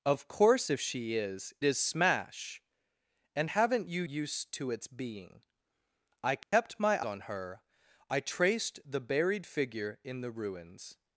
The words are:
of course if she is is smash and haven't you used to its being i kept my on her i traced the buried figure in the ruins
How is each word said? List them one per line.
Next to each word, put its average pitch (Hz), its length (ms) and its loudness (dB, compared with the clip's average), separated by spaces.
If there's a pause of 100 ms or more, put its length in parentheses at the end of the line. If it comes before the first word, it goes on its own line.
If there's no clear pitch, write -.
of 143 220 2
course 226 420 6
if 139 120 2
she 113 340 -2
is 98 480 -4
is 143 140 4
smash - 840 0 (720)
and 156 160 0
haven't 220 400 2
you 175 200 -2
used 147 440 -6
to 131 180 -4
its 117 160 -4
being 117 580 -10 (800)
i 131 120 2
kept - 440 2
my 208 260 2
on 101 160 -4 (100)
her 95 320 -6 (480)
i 139 100 0
traced 190 640 0
the 139 160 -4
buried 165 460 0
figure 113 580 -4
in 127 180 -8
the 120 100 -6
ruins 95 680 -8 (180)